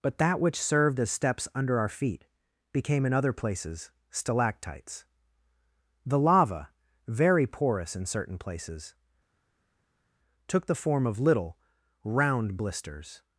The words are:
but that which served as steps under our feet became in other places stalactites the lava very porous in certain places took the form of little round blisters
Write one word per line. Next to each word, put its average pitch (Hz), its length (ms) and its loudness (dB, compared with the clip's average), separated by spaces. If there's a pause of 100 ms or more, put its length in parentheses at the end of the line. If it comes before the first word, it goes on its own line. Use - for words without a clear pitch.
but 139 160 -2
that 170 220 2
which 165 200 2
served 147 400 4
as 117 120 0
steps - 420 -2
under 127 260 2
our 107 100 0
feet - 360 -4 (460)
became 139 340 0
in 127 80 2
other 135 200 2
places 87 580 -6 (180)
stalactites - 960 -2 (1000)
the 139 140 0
lava 139 500 4 (380)
very 151 380 4
porous 107 500 -2
in 92 100 -4
certain 95 320 -6
places 82 580 -12 (1500)
took 185 180 0
the 170 100 0
form 143 300 0
of 107 140 -2
little 123 380 2 (460)
round 113 540 0
blisters 76 640 -8 (160)